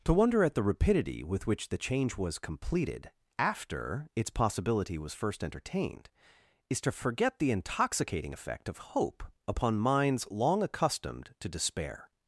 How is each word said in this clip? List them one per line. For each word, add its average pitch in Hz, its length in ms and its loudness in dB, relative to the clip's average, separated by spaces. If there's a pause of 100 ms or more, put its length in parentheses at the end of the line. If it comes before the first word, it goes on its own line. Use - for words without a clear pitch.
To 160 80 4
wonder 220 300 6
at 156 120 2
the 117 80 2
rapidity 98 600 4
with 90 220 -2
which - 240 0
the 92 80 -2
change 127 400 0
was 87 220 -2
completed 78 720 -4 (260)
after 131 800 -2
its 110 160 -2
possibility 104 680 0
was 76 160 -8
first - 300 -4
entertained - 680 -6 (640)
is 131 100 -2
to 135 100 2
forget 135 460 0
the 139 140 2
intoxicating 90 840 0
effect - 380 -8
of 85 80 -8
hope - 460 -2 (240)
upon 113 320 2
minds 135 520 4
long 147 320 2
accustomed - 760 -2
to 98 80 -4
despair. 78 600 -6 (200)